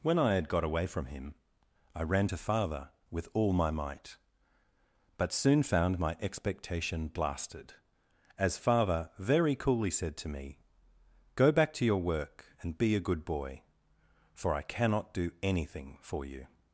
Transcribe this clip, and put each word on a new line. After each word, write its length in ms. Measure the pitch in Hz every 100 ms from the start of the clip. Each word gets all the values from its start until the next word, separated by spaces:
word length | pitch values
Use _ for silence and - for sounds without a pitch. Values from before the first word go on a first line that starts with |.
When 140 | 151 170
I 160 | 127
had 160 | 95 78
got 140 | 87
away 240 | 80 80 90
from 180 | 90
him 300 | 65 69 67 - _ _ _ _ _
I 80 | 78
ran 260 | 80 98 101
to 100 | 90
father 540 | - 110 92 73 67 _ _
with 160 | 82 -
all 180 | 110 107
my 180 | 92 80
might, 460 | 78 71 69 - - _ _ _ _ _ _ _ _ _ -
but 160 | 90
soon 280 | - 135 147
found 380 | 139 87 90 90
my 160 | 82 -
expectation 880 | 98 - 104 92 - 85 - 82 78
blasted, 640 | - 78 71 - - - - _ _ _ _ _ -
as 200 | 98 -
father 540 | - 117 101 82 80 -
very 380 | 95 156 160 135
coolly 340 | - 120 101
said 260 | - 82 73
to 120 | 80
me, 300 | 71 69 - _ _ _ _ _ _ _ -
"Go 160 | 156
back 220 | 156 156
to 120 | - 117
your 160 | 101
work 540 | 87 80 71 - - _
and 160 | 85 82
be 180 | 113 107
a 60 |
good 240 | 87 85 76
boy, 380 | 76 67 67 _ _ _ _ _ _ _
for 200 | - 92
I 80 | 73
cannot 520 | - - 117 107 -
do 180 | 92 85 -
anything 540 | 98 92 73 82 67 69
for 220 | - 80
you." 240 | 69 67 64 _ _